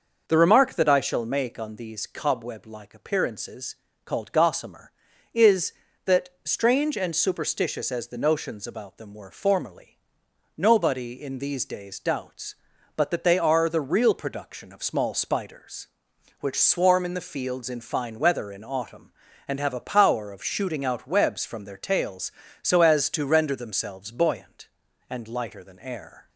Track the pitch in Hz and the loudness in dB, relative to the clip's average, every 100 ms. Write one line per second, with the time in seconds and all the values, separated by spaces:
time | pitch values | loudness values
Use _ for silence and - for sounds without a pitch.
0 | _ _ _ 160 170 226 254 - 151 143 | _ _ _ 4 8 6 4 2 4 4
1 | - 131 113 139 127 - 110 110 113 107 | 2 -4 -2 -4 -4 -6 -10 -8 -10 -10
2 | - - 151 127 117 110 110 110 104 - | -12 -4 -2 -2 -4 -12 -12 -14 -16 -20
3 | - 196 147 107 - 117 - - _ _ | -4 0 0 -2 -12 -10 -12 -14 _ _
4 | - 127 107 156 170 - 104 82 - _ | -4 -4 0 4 4 2 -10 -16 -20 _
5 | _ _ _ 233 220 190 - _ _ _ | _ _ _ 6 6 6 -2 _ _ _
6 | - 180 - _ - - 233 269 302 214 | 2 2 2 _ -8 0 2 4 0 -2
7 | 185 160 190 175 156 - - - 113 123 | -2 0 -2 -2 -4 -2 -2 -2 -4 -6
8 | - 117 147 156 - 107 120 107 98 _ | -6 0 2 2 -2 -10 -10 -10 -12 _
9 | 107 104 98 - 196 190 117 90 - _ | -14 -14 -14 -2 2 2 0 -14 -20 _
10 | _ _ _ _ _ - 190 226 165 131 | _ _ _ _ _ 0 4 6 4 0
11 | 120 123 143 135 139 139 - 110 98 - | -4 -8 -8 -6 -4 -4 -4 -8 -10 -4
12 | 170 135 - - - - _ _ _ - | -2 -2 -4 -14 -14 -14 _ _ _ -2
13 | 147 170 180 180 165 165 165 160 135 190 | 0 2 2 4 4 4 2 0 0 4
14 | 240 - 143 107 - - 98 95 - 151 | 4 2 -4 -8 -12 -16 -16 -10 -4 0
15 | 120 - - 135 104 - - - - _ | 0 -2 -2 -2 -2 -16 -18 -18 -18 _
16 | _ _ _ _ 143 - - - 185 180 | _ _ _ _ -4 0 0 4 4 4
17 | 180 180 - 139 127 127 123 123 - 139 | 0 -6 -6 -6 -4 -4 -6 -8 -4 -4
18 | 120 110 160 143 101 98 110 135 117 101 | -4 0 2 2 -6 -10 -6 -6 -6 -12
19 | - _ _ _ - 139 143 123 - 202 | -20 _ _ _ -8 -4 -4 -4 0 4
20 | 196 120 104 98 - - 196 151 135 123 | 4 4 -4 -8 -8 -4 -2 -2 -2 -4
21 | 131 190 151 104 - 110 101 98 - 190 | -2 2 2 -2 -8 -8 -10 -12 -2 -2
22 | 120 92 - - - - - 175 165 156 | -2 -6 -12 -12 -20 -8 0 4 6 4
23 | - - 139 160 156 123 117 - 107 98 | 2 -2 2 2 2 -4 -4 -6 -6 -10
24 | 107 120 165 107 - _ - _ _ _ | -14 0 0 0 -10 _ -20 _ _ _
25 | _ 127 113 120 117 104 92 92 131 117 | _ -8 -6 -6 -6 -8 -18 -14 -10 -10
26 | 82 - _ | -10 -20 _